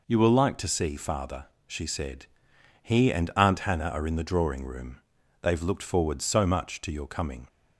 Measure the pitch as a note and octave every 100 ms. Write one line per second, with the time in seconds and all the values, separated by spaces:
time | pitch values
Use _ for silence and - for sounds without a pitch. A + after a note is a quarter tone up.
0 | - A#2 A2+ B2 C#3 - G2 - E2+ D2
1 | - D2 C2+ C2+ - _ _ - D#2+ -
2 | C#2 C2 - _ _ _ _ _ - A2+
3 | B2+ F2 E2+ - G2 F#2 - E2+ D#2+ D2+
4 | D#2+ D#2+ D#2+ F2+ D#2+ C2+ C2 B1+ B1 B1
5 | _ _ _ _ E2+ E2+ E2+ G2 - F#2
6 | D#2+ C2+ - A2 F#2 F2 - - - D2
7 | C#2 - D#2 B1+ B1+ _ _